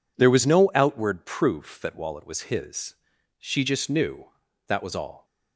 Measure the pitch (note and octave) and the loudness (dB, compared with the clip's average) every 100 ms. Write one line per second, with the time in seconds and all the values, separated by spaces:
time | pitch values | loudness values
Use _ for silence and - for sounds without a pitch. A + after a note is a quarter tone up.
0 | _ - B2+ B2+ B2+ E3+ G3 C3+ C#3+ A#2 | _ 4 6 6 4 4 4 4 2 0
1 | G#2+ F2+ - - D3 D#2 - - E2 E2 | -4 -4 -10 -2 -2 -2 -12 -12 -12 -8
2 | D#2+ D2 - D#2 - G#2+ - - - _ | -10 -10 -12 -14 -8 -8 -8 -14 -14 _
3 | _ _ _ _ - C#3+ C3 C3+ - D3+ | _ _ _ _ -6 -4 -2 -4 -4 -4
4 | F2 C2+ - _ _ _ _ G2+ F#2+ F2+ | -4 -6 -20 _ _ _ _ -6 -6 -8
5 | C#2+ - _ _ _ | -10 -14 _ _ _